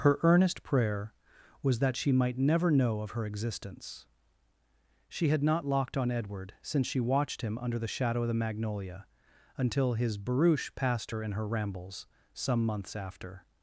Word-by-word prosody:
Her 145 -1 +6
earnest 175 +2 +6
prayer 105 -5 0 0.5
was 130 -3 +2
that 130 +1 +1
she 140 - +1
might 125 -1 +3
never 160 +6 +3
know 120 -7 +3
of 105 - -7
her 115 -1 -3
existence. 105 -2 -7 1.0
She 165 - 0
had 150 -1 +2
not 155 +2 +3
locked 135 -2 0
on 130 -3 +1
Edward 100 -5 -5
since 140 -4 0
she 130 - -1
watched 135 +3 0
him 110 +1 -3
under 120 -1 -2
the 115 -1 -3
shadow 120 0 -1
of - - -1
the 115 - 0
magnolia, 105 -4 -4 0.5
until 130 0 +1
his 115 -2 -1
barouche 135 +9 +2
passed 125 -4 -1
her 110 -1 -4
in 110 -2 -4
her 110 +2 -3
rambles 100 -4 -5 0.3
some 120 -3 0
months 105 -3 -4
after. 95 -2 -9
120 Hz, 170 wpm, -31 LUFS, 105-135 Hz, 1.0 s, Her